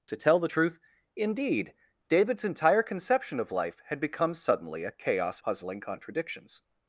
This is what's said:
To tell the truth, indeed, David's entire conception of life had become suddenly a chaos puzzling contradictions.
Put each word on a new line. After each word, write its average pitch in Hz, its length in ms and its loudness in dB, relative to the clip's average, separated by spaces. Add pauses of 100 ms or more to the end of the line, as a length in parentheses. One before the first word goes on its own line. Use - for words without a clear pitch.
To - 80 -6
tell 160 240 4
the 165 100 0
truth, 165 320 2 (360)
indeed, 208 580 0 (340)
David's 208 380 2
entire 180 380 4
conception 202 560 -2
of 107 120 -4
life 87 360 -4
had 147 120 -6
become 160 340 -2
suddenly 82 500 -2
a 98 80 -6
chaos 92 500 -2
puzzling 95 400 -4
contradictions. - 840 -10 (260)